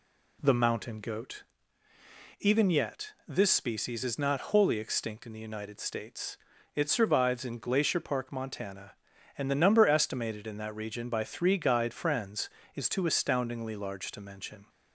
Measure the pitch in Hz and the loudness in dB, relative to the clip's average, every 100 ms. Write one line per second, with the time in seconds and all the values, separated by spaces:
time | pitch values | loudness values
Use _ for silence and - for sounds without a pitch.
0 | _ _ _ _ 135 120 120 113 - 110 | _ _ _ _ 4 6 4 2 -4 -8
1 | 110 107 127 - - _ _ _ _ _ | -6 -6 -8 -14 -16 _ _ _ _ _
2 | - - - - 202 214 196 156 107 - | -20 -20 -20 -2 2 4 6 4 2 -6
3 | - - - 139 202 - 127 110 - 117 | -14 -14 -4 2 4 2 0 -4 -4 -4
4 | 123 - 143 139 - 208 190 107 113 - | -4 -2 -2 -2 2 4 4 2 -2 -4
5 | 117 107 117 110 110 107 101 101 - 107 | -6 -10 -12 -10 -8 -8 -8 -10 -8 -8
6 | 107 - - - _ _ _ - 147 - | -10 -12 -12 -12 _ _ _ -4 0 2
7 | 214 139 127 127 127 117 120 131 151 175 | 4 4 4 0 -4 -6 0 2 2 -2
8 | - 139 - 131 135 - 104 98 101 - | -2 -4 -4 -8 -6 -8 -8 -10 -16 -20
9 | _ _ - - 135 139 175 220 185 151 | _ _ -18 -4 0 4 6 8 6 6
10 | - 131 117 104 107 104 107 107 110 120 | 2 -2 -4 -4 -6 -6 -6 -6 -6 -4
11 | 120 113 110 - 175 196 143 120 120 - | -2 -2 -2 0 0 2 2 2 0 -2
12 | 165 135 98 104 - - - - 123 - | 0 0 -2 -8 -10 -12 -14 -8 -4 0
13 | 170 - - 127 120 117 113 107 98 98 | 0 0 0 0 0 -4 -6 -4 -6 -6
14 | - - 101 98 - 104 104 _ _ | -10 -10 -12 -12 -12 -14 -20 _ _